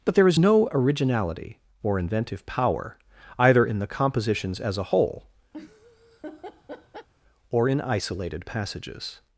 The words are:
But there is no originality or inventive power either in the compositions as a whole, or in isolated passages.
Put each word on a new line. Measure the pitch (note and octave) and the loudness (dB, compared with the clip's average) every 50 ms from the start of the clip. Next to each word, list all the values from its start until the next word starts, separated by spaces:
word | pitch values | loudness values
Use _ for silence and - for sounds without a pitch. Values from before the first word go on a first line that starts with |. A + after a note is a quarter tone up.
| _ | _
But | - F#3 | 2 4
there | G3+ F#3+ | 6 6
is | F#3 E3 | 6 6
no | E3 E3+ G3+ A3 A3 A3 - | 6 6 6 6 4 4 2
originality | - C#3 B2 C3+ D3 - C#3 C3 B2 A2+ G2 E2 E2 - - - - _ _ _ _ _ | 0 0 0 0 0 0 0 0 0 0 -2 -2 -4 -8 -12 -14 -16 _ _ _ _ _
or | - G#2+ G2+ F#2+ | -4 -2 0 0
inventive | F2+ E2+ A2 A2 A2 - G2 G2 _ | -2 -2 -2 -2 -4 -4 -8 -12 _
power | - - - B2+ A2+ E2 - - - - _ _ _ _ - - - - | -8 -4 0 0 0 0 -2 -6 -12 -16 _ _ _ _ -20 -20 -18 -2
either | - B2 C3 B2+ B2 A#2+ | 4 4 6 6 6 4
in | A#2+ A2+ G2+ | 4 0 -4
the | G2+ | -4
compositions | - - - C3+ C#3 - B2 G#2 A#2 G#2 - - F#2+ F#2 - | -6 -2 -2 -2 0 0 -2 -2 -2 -2 -2 -2 -6 -6 -4
as | - A2+ F#2+ | -4 -4 -4
a | G2+ F#2 - | -4 -4 0
whole, | - F#3 C3 - - - - _ _ _ _ _ _ D4+ D4+ - - _ _ - _ _ _ _ _ _ - D#4 D#4 - - G#4 _ _ _ - B4 - _ _ - A4 - _ _ _ _ _ _ _ _ _ | 2 2 2 2 -2 -12 -16 _ _ _ _ _ _ -20 -20 -20 -20 _ _ -20 _ _ _ _ _ _ -18 -18 -16 -16 -18 -20 _ _ _ -20 -20 -20 _ _ -20 -20 -20 _ _ _ _ _ _ _ _ _
or | - A#2+ A#2 | 0 0 2
in | C3 C3+ D3 | 2 0 -2
isolated | - C3 A#2 G2+ - - F#2 F2+ F#2 E2+ D2+ E2 - | -2 -2 -4 -4 -4 -6 -8 -6 -6 -6 -8 -10 -10
passages. | - - A2 G2+ - - F2 - - - - - - - - _ _ _ | -8 -8 -6 -6 -6 -10 -12 -12 -12 -14 -14 -14 -16 -16 -20 _ _ _